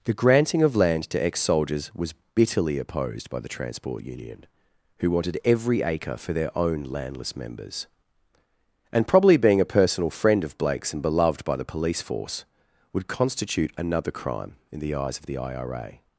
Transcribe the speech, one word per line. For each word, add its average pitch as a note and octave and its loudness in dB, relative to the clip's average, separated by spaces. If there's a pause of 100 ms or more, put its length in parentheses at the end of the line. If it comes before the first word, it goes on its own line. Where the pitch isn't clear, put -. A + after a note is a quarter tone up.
The A2+ 0
granting C#3+ 4
of C#3+ 2
land E2+ 2
to - 0
ex E2+ -2
soldiers D2+ 0
was E2+ -6 (180)
bitterly E2+ 2
opposed B1 -6
by B1+ -6
the A#1 -12
Transport A#1+ -8
Union, A#1 -12 (500)
who F2 0
wanted E2+ -2
every A#2 2
acre D2+ -4
for - -8
their D#2+ -2
own E2 0
landless C2 -8
members. A#1 -10 (1040)
And A#2 2
probably F#3+ 8
being G#2 6
a - 0
personal F2+ 4
friend G#2+ 2
of D2 -8
Blake's C#2+ -2
and D2 -6
beloved D#2 2
by D2 0
the C2 -8
police E2 -2
force, - -8 (480)
would F#2+ -2
constitute - -2
another E2+ -2
crime G#1 -8 (160)
in D2+ -10
the D2+ -4
eyes C2+ -4
of - -16
the C#2 -8
I B1+ -8
R B1+ -8
A. A1 -12 (180)